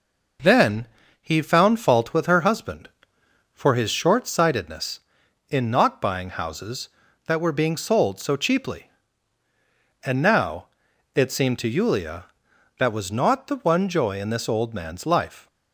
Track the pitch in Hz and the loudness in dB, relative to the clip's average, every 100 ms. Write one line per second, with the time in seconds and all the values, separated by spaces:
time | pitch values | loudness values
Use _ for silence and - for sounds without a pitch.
0 | _ _ _ _ 165 247 135 104 - _ | _ _ _ _ 4 6 4 2 -8 _
1 | _ _ - 160 151 170 196 226 - 117 | _ _ -2 -2 4 4 6 4 4 4
2 | 117 160 165 175 170 220 - 80 - _ | 2 -2 2 2 2 -2 -6 -14 -18 _
3 | _ _ _ _ _ _ 147 123 107 - | _ _ _ _ _ _ 2 2 0 0
4 | 160 233 - - 165 123 87 78 - - | 2 2 0 0 0 0 -8 -10 -10 -10
5 | _ _ _ _ _ 143 117 127 247 - | _ _ _ _ _ -4 0 2 0 0
6 | 107 90 92 - 82 76 98 123 - _ | -4 -4 -8 -8 -8 -10 -12 -12 -14 _
7 | _ _ - 160 170 147 156 160 - 220 | _ _ -6 -2 -2 -2 -2 -4 0 2
8 | 113 95 - 139 - 262 190 82 - _ | 2 -2 -4 -4 -2 -2 -4 -12 -14 _
9 | _ _ _ _ _ _ _ _ _ _ | _ _ _ _ _ _ _ _ _ _
10 | 135 127 180 214 90 80 - _ _ _ | -6 0 2 2 0 -6 -14 _ _ _
11 | _ 143 127 - 135 123 117 131 233 120 | _ 0 0 0 -2 0 -2 -2 0 -2
12 | 80 85 - _ _ _ _ _ 127 107 | -4 -12 -16 _ _ _ _ _ -2 -2
13 | 95 110 170 262 - 269 170 170 196 170 | -6 0 0 0 -4 -4 0 0 0 0
14 | 113 98 101 113 - 110 117 107 80 87 | -2 -2 -4 -4 -2 -2 -2 -6 -10 -10
15 | 151 170 90 - _ _ _ | 0 0 -2 -14 _ _ _